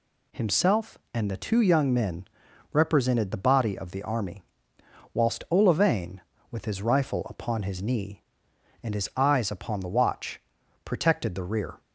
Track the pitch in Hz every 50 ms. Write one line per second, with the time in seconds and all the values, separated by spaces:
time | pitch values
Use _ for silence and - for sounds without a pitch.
0 | _ _ _ _ _ _ _ - 117 104 - - - 180 202 226 214 - - -
1 | _ _ - 120 107 101 95 - - - 220 240 226 185 170 160 143 135 123 120
2 | 110 92 82 87 90 _ _ _ _ - - - _ _ - 147 160 - - 143
3 | 120 127 123 117 107 95 - 95 - 127 135 135 117 107 98 - 95 90 90 98
4 | 92 95 110 117 104 87 95 98 _ _ _ _ _ _ _ _ _ _ - -
5 | - - _ 123 117 117 - - - _ 165 190 214 190 156 160 202 190 123 95
6 | 87 87 95 95 _ _ _ _ _ _ - 113 - 110 101 95 101 113 127 185
7 | - - 104 90 - - - - - - 117 110 98 98 95 90 98 113 127 110
8 | 95 95 101 _ _ _ _ _ _ _ _ _ _ _ _ _ - 113 107 104
9 | 98 - _ 131 135 143 147 131 110 - 104 - - - 110 98 92 90 98 120
10 | 127 95 - - - - - - _ _ _ _ _ _ _ _ _ - 123 -
11 | - 165 156 - - 110 87 92 90 90 107 110 87 - - - _ _